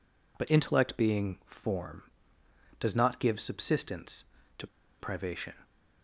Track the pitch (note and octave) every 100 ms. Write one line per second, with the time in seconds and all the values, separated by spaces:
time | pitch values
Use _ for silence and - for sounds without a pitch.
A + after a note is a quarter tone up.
0 | _ _ _ - B2 D#3 - C#3+ B2+ -
1 | A2 G#2 G2+ F#2 _ - A2+ F#2 D#2+ E2
2 | - _ _ _ _ _ - - A2 G#2
3 | B2 - A#2+ A2 - - - D3+ - F2
4 | - - - - _ - - _ _ _
5 | - F#2 F#2 E2+ - - _ _ _ _